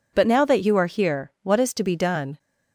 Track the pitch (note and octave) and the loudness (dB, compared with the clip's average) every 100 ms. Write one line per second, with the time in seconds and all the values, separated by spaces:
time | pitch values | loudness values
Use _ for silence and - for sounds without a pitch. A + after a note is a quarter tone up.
0 | _ - G#3+ A#3+ D4 C4 F#3+ G3+ F3 - | _ 0 2 2 4 2 2 0 0 -2
1 | F#3 C#3+ C#3 _ G3 G#3 B3+ - F#3 E3+ | -2 -2 -10 _ -2 0 0 -2 -4 -2
2 | F3+ E3+ C#3 D3+ _ _ _ | -2 -4 -6 -12 _ _ _